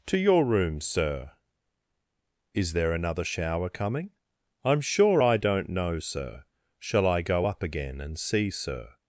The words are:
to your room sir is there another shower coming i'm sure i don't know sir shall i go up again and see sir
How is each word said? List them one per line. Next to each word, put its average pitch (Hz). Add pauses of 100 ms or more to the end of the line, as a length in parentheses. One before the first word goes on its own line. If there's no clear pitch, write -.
to 190
your 185
room 90
sir 71 (1200)
is 87
there 82
another 85
shower 85
coming 127 (540)
i'm 147
sure 196
i 120
don't 101
know 87
sir 62 (340)
shall 98
i 87
go 90
up 101
again 71
and 76
see 104
sir 60 (140)